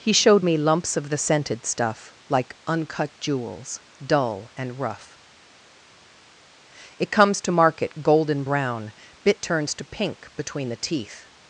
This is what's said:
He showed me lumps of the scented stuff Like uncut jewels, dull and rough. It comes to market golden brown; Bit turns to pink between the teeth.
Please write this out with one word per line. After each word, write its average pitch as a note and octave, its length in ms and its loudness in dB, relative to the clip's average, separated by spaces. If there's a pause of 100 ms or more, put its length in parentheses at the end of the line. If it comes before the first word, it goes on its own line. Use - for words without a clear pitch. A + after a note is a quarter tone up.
He G#3+ 120 0
showed G#3 300 6
me E3+ 160 2
lumps D#3 380 0
of C#3+ 140 -4
the D3 80 -2
scented C#3+ 480 -2
stuff - 500 -6 (140)
Like C3 260 0 (140)
uncut D#3+ 500 -4
jewels, A#2+ 640 -6 (200)
dull B2 540 0
and B2+ 240 -10
rough. A2 400 -8 (1800)
It - 140 -4
comes G3+ 300 4
to F#3+ 100 -2
market D#3+ 540 2
golden D3+ 400 4
brown; B2+ 500 -4 (320)
Bit G3+ 160 2
turns D3+ 360 -2
to - 80 -12
pink - 520 -8
between C#3+ 320 -6
the A#2 80 -6
teeth. - 520 -8 (220)